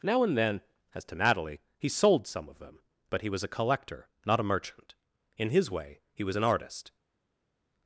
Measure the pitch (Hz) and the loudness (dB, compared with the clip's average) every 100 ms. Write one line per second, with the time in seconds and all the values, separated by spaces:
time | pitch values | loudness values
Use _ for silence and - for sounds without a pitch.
0 | 185 254 233 127 113 101 _ _ _ - | 0 2 2 4 2 0 _ _ _ -14
1 | - 80 110 104 78 76 _ _ 143 - | -12 2 2 4 -2 -10 _ _ -6 4
2 | 208 160 - 87 73 - - - _ _ | 6 4 0 -8 -10 -16 -20 -20 _ _
3 | _ 95 107 98 95 - 113 135 - 65 | _ -4 -2 -4 -4 -2 0 0 -4 -16
4 | - _ 104 117 101 95 - - - - | -16 _ 0 0 2 -2 -4 -18 -20 -20
5 | _ _ _ - 110 165 131 87 71 73 | _ _ _ -6 0 2 0 -6 -8 -18
6 | _ - 98 101 113 104 - - - _ | _ -6 -4 0 2 2 -2 -16 -16 _
7 | _ _ _ _ _ _ _ _ | _ _ _ _ _ _ _ _